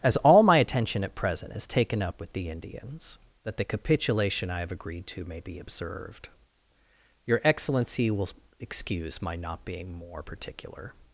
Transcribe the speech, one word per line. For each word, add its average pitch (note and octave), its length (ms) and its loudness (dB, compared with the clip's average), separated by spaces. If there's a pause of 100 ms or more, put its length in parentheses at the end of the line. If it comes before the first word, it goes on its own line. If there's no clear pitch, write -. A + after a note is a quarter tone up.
As B2+ 140 4
all F3 240 10
my F#3+ 160 8
attention A#2 460 2
at F#2+ 100 -6
present - 400 -4
is - 140 -4
taken A#2 340 0
up F2+ 220 -4
with - 120 -12
the F2 160 -4
Indians, G2 680 -10 (240)
that G#2+ 140 -8
the G2+ 80 0
capitulation G#2 840 2
I F2 100 -4
have F2 120 -6
agreed F2 360 -8
to F2+ 160 -8
may E2+ 160 -10
be E2+ 180 -10
observed, - 720 -8 (960)
your A#2 180 2
Excellency B2+ 680 2
will G2 180 -2 (300)
excuse - 640 -4
my E2+ 120 -4
not E2 300 -8
being F2+ 260 -8
more E2+ 300 -12
particular. - 760 -12 (180)